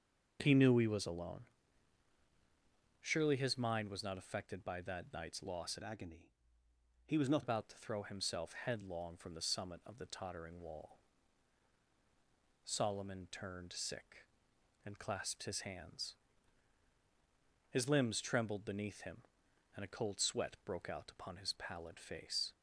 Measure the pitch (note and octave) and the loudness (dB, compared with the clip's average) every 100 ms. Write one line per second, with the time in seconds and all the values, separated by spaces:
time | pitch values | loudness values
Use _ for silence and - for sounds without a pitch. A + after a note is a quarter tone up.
0 | _ _ _ - D3 C3+ C3 A#2+ A2+ G#2 | _ _ _ 4 10 12 12 10 6 2
1 | - E2+ E2+ F#2+ A#2+ _ _ _ _ _ | 0 -4 -4 -8 -12 _ _ _ _ _
2 | _ _ _ _ _ _ _ _ _ _ | _ _ _ _ _ _ _ _ _ _
3 | - D#3+ D3+ C3+ C3+ B2 A#2+ A2+ G#2+ F#2+ | 0 4 6 6 4 4 4 2 0 -2
4 | G2 F#2+ - G#2 - F#2+ F#2 F2+ F#2 F2+ | -2 -4 -2 -4 -4 -6 -4 -4 -4 -6
5 | E2 E2 E2 - A2 F2 E2+ - G2+ G#2+ | -6 -6 -6 -6 -4 -4 -4 -6 -6 -6
6 | F2+ D#2+ - _ _ _ _ _ _ _ | -8 -12 -20 _ _ _ _ _ _ _
7 | - D#3 C3 D3 - A2+ - - - G#2+ | 0 2 4 4 4 0 -2 -14 -4 -4
8 | G2+ G2 - F2+ E2 - - A#2 F#2+ E2+ | -4 -4 -2 -2 -4 -4 -4 -4 -4 -4
9 | F2 E2+ F#2 D#2+ - - F#2 E2+ - A2 | -6 -8 -10 -6 -2 -2 -4 -8 -12 -12
10 | F2+ - F#2+ F2 E2 F2 E2+ D#2 - - | -10 -6 -6 -6 -10 -10 -10 -10 -12 -20
11 | _ _ _ _ _ _ _ _ _ _ | _ _ _ _ _ _ _ _ _ _
12 | _ _ _ _ _ _ - - G#2+ G2 | _ _ _ _ _ _ -8 0 0 0
13 | G2 F#2+ F2+ - G2 F2+ F2+ - - - | -4 -8 -10 -8 -8 -8 -10 -8 -6 -8
14 | - - - _ _ _ _ _ G#2 G2+ | -12 -20 -20 _ _ _ _ _ -12 -8
15 | - G2 - - - G2+ G#2 F2+ E2 - | -4 -4 -4 -6 -4 -4 -6 -8 -12 -10
16 | - - _ _ _ _ _ _ _ _ | -10 -10 _ _ _ _ _ _ _ _
17 | _ _ _ _ _ _ _ - B2 D3 | _ _ _ _ _ _ _ 0 6 6
18 | A#2+ G#2 - B2+ A2 G#2 G#2+ G2+ G#2 - | 6 2 2 2 2 -2 -2 -2 -4 -6
19 | F2+ A2+ - _ _ _ _ - G2+ - | -10 -12 -18 _ _ _ _ -10 -10 -2
20 | A2 G2 - A#2+ D#2+ - - F2 - D#2 | -2 0 0 0 -2 -4 -6 -4 -4 -6
21 | - - - F2+ G2 - - F2 E2 - | -8 -12 -10 -6 -6 -6 -6 -6 -8 -12
22 | - D#2+ - - - - | -8 -8 -4 -2 -2 -6